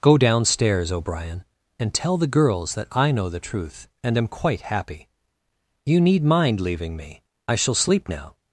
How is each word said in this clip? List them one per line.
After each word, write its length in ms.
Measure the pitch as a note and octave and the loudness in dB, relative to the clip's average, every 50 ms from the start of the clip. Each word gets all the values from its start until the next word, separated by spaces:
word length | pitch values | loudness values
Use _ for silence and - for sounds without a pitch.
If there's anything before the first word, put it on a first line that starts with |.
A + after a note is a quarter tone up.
Go 160 | - C#3+ D3+ | 8 8 6
downstairs, 720 | C#3+ B2+ A#2 A2+ A#2 A#2 - - - A#2+ G#2+ G2+ F#2 F2 E2 | 8 6 4 4 2 2 0 0 2 2 0 2 0 -2 -4
O'Brien, 520 | F#2 E2+ D#2+ - E2 D#2+ E2 E2+ E2+ F#2 - _ _ _ _ _ _ - | -4 -6 -6 -6 -8 -8 -8 -10 -10 -12 -14 _ _ _ _ _ _ -6
and 140 | A#2+ G#2+ - | -6 -4 -4
tell 240 | - - E3 F#3 | -4 -2 -2 0
the 80 | F3 E3 | 0 -2
girls 480 | C#3+ C3 D3 D#3 B2+ G2+ F2 E2+ - - | 0 2 2 4 4 2 -2 -6 -6 -8
that 140 | G#2+ G#2+ _ | -8 -8 _
I 200 | - B2+ C3+ D3+ | 0 0 2 2
know 180 | C#3 A2+ F#2+ F2+ | 2 0 -2 -4
the 100 | E2+ F2 | -6 -8
truth, 480 | - - - G2+ E2+ D2+ - - - _ _ _ - | -8 -6 -6 -6 -6 -8 -12 -18 -20 _ _ _ -4
and 140 | B2 A#2 | -2 0
am 100 | A#2+ A#2 | 0 -2
quite 340 | G#2+ - - - E3+ A#2+ - | -2 -6 -2 -2 -2 -2 -2
happy. 480 | - - G#2+ G2+ - - D#2 D#2 - _ _ _ _ _ _ _ _ _ _ _ _ _ _ _ _ | -6 -6 -6 -6 -6 -8 -14 -16 -18 _ _ _ _ _ _ _ _ _ _ _ _ _ _ _ _
You 160 | C#3 D#3+ F3 | 2 4 4
need 220 | F3 F3+ F#3+ F#3 D3 | 4 4 4 4 4
mind 360 | D3+ D#3+ E3+ E3+ C3 A2 F#2+ | 2 4 4 2 2 0 0
leaving 380 | F#2 F2+ F2 D#2+ E2+ E2 D#2+ | -2 -4 -4 -4 -6 -8 -8
me. 240 | D#2+ D#2 D2+ - _ _ _ _ _ _ | -10 -12 -14 -20 _ _ _ _ _ _
I 80 | - A#2 | -4 -2
shall 200 | A2+ - - A#2 | 0 0 -2 0
sleep 340 | - - E3+ G3 G3 - | -2 0 0 0 0 0
now!" 300 | - E2 C#2+ D2 D2+ - _ _ _ | -6 -8 -8 -10 -16 -20 _ _ _